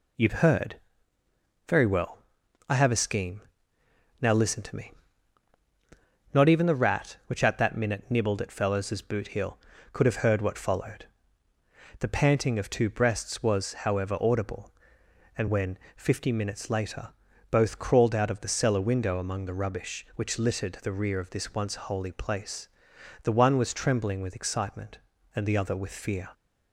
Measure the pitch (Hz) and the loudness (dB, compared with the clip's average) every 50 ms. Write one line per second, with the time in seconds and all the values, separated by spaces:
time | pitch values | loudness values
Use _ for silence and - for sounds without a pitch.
0 | _ _ _ - 117 107 - - - 165 135 - - - - - _ _ _ _ | _ _ _ 2 2 2 4 4 4 4 4 4 -2 -6 -10 -16 _ _ _ _
1 | _ _ _ _ _ _ _ _ _ _ _ _ _ - 170 160 127 104 95 90 | _ _ _ _ _ _ _ _ _ _ _ _ _ 0 2 4 4 4 4 0
2 | 85 - - - _ _ _ _ _ _ _ _ _ - 139 127 143 127 117 - | 0 -2 -8 -20 _ _ _ _ _ _ _ _ _ -2 4 4 4 4 4 0
3 | - - - 104 92 90 92 104 - _ _ _ _ _ _ _ _ _ _ _ | -2 -2 -2 -4 -4 -4 -8 -12 -18 _ _ _ _ _ _ _ _ _ _ _
4 | _ _ _ _ - 113 107 110 113 104 - - - - - 98 - - - - | _ _ _ _ 2 4 4 4 4 2 0 -6 -8 -10 -12 -12 -12 -14 -20 -20
5 | _ _ _ _ _ _ _ _ _ _ _ _ _ _ _ _ _ _ - _ | _ _ _ _ _ _ _ _ _ _ _ _ _ _ _ _ _ _ -20 _
6 | _ _ _ _ _ _ - 139 143 160 165 160 170 175 156 127 123 104 92 - | _ _ _ _ _ _ 4 6 8 8 6 6 4 2 4 4 4 2 2 0
7 | - - - _ _ _ - - - 113 107 - 117 107 - 113 110 104 107 98 | -4 -12 -20 _ _ _ -2 2 2 2 4 2 0 0 0 -2 -2 -2 -2 -4
8 | - - 120 117 104 107 104 101 120 - - - 107 98 101 101 98 - 107 98 | -4 0 0 0 2 0 -2 -2 -4 -8 -4 -2 0 0 0 0 -2 -4 -6 -8
9 | - _ 107 104 101 - - 104 92 90 - _ _ - - - - - - - | -6 _ -6 -6 -6 -6 -4 -4 -4 -4 -8 _ _ -20 -20 -20 -20 -18 -6 0
10 | 131 127 - - - 117 110 104 101 98 - - - - 95 - - 104 101 - | 0 0 0 2 2 2 2 2 0 -2 -4 -2 -2 -2 -2 -2 -4 -12 -16 -16
11 | - _ _ _ _ _ _ _ _ _ _ _ _ _ _ - - - - - | -20 _ _ _ _ _ _ _ _ _ _ _ _ _ _ -20 -20 -20 -8 -6
12 | - 110 - - 147 143 143 135 - 135 117 104 95 - - - 120 101 - - | -4 -4 0 4 4 4 4 4 2 0 0 -2 -4 -4 -2 -2 -2 -2 2 2
13 | 123 120 107 - - - - - - 113 104 98 98 - - - - 107 104 98 | 0 2 2 -2 -8 -10 -10 -2 0 0 2 0 -2 -4 -10 -4 -2 0 0 0
14 | 98 98 101 - - 113 123 113 107 - - - - - _ _ _ _ _ _ | 0 -2 -2 0 2 2 2 0 -2 -6 -10 -14 -14 -20 _ _ _ _ _ _
15 | _ _ _ _ _ _ _ - 110 107 107 101 95 92 92 - - - _ - | _ _ _ _ _ _ _ -4 -2 0 0 0 0 -2 -6 -10 -14 -20 _ -4
16 | - - 131 - - 139 117 110 104 101 101 - - - 120 110 107 - - - | 0 0 0 0 0 -2 0 0 -2 -4 -6 -10 -6 -2 -2 -2 -2 -4 -8 -12
17 | - - _ _ _ _ _ _ _ _ - 113 113 104 - - - - 143 123 | -14 -14 _ _ _ _ _ _ _ _ 2 4 4 2 0 -8 -2 4 6 6
18 | 120 113 113 107 104 107 101 - - 107 - - - 113 104 95 95 113 123 123 | 6 6 4 0 0 0 -2 -6 -6 -6 -2 0 2 2 2 2 0 0 0 0
19 | 110 98 90 92 90 92 95 98 95 92 90 92 98 98 92 90 - - - - | 0 -2 -2 -2 -4 -4 -6 -6 -6 -6 -4 -4 -4 -4 -4 -6 -8 -10 -12 -12
20 | - - - - 113 - - - 113 120 - - - 92 87 - - 104 95 98 | -14 -14 -8 -8 -6 -6 -4 0 0 0 0 -2 -6 -6 -8 -6 -8 -6 -4 -2
21 | 104 101 98 95 90 - - 101 - - - 110 101 101 - - - - 104 95 | -2 -2 -2 -2 -4 -6 -8 -8 -8 -6 -4 -4 -4 -4 -6 -10 -6 -6 -6 -4
22 | 92 92 87 - - - 107 95 101 - - - - _ _ _ _ _ _ - | -4 -6 -8 -6 -4 -4 -4 -4 -6 -10 -14 -14 -14 _ _ _ _ _ _ -20
23 | - - - - - - 107 113 123 131 139 131 120 - - - - 147 131 117 | -20 -20 -20 -6 -4 0 4 6 6 6 6 4 0 0 -2 -2 0 0 2 2
24 | 107 101 98 95 95 92 - - - - - 117 101 101 - 107 101 104 - - | 0 -2 -4 -4 -6 -8 -10 -8 -8 -4 -2 -2 -4 -4 -6 -12 -14 -14 -16 -20
25 | _ _ _ _ _ _ _ 117 104 110 104 104 95 - 98 95 98 92 - - | _ _ _ _ _ _ _ -4 0 2 2 0 0 0 -2 -4 -4 -8 -10 -8
26 | - - 101 92 90 - - _ _ _ _ _ _ _ | -6 -4 -4 -4 -6 -12 -18 _ _ _ _ _ _ _